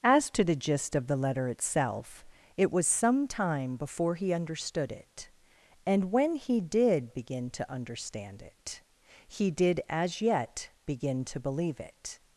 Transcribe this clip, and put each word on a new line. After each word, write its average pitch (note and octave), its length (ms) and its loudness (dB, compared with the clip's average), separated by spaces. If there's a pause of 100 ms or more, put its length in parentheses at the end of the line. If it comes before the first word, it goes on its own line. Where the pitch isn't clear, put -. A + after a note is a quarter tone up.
As C4+ 280 6
to A3 120 2
the E3 120 4
gist C#3+ 400 -2
of C3+ 100 2
the C#3 100 0
letter C3 320 0
itself, - 760 -2 (320)
it F#3+ 140 2
was E3+ 160 2
some C4 400 4
time C#3+ 480 -2
before E3+ 400 -2
he F3+ 180 0
understood D#3+ 600 -4
it. - 360 -16 (560)
And F#3+ 260 2
when D4 240 2
he B3 260 0
did F3+ 520 2
begin B2 380 -6
to - 180 -8
understand A2+ 720 -10
it, - 420 -16 (440)
he G3+ 240 0
did F3 380 4
as E3+ 340 -2
yet G3+ 480 0 (160)
begin C3 400 -2
to - 140 -8
believe C#3+ 400 -2
it. - 400 -16 (160)